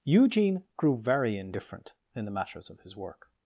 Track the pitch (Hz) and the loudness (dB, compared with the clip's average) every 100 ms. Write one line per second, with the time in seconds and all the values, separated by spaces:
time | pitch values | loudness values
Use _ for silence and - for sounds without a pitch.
0 | - 185 262 214 202 185 - - 156 123 | 4 6 6 4 2 0 -6 0 0 2
1 | 113 139 123 101 95 95 - 92 - _ | 0 2 0 -2 -4 -8 -8 -16 -16 _
2 | _ - 104 98 95 87 - - 92 101 | _ -8 -6 -4 -6 -8 -16 -18 -18 -12
3 | 92 - - _ | -12 -14 -20 _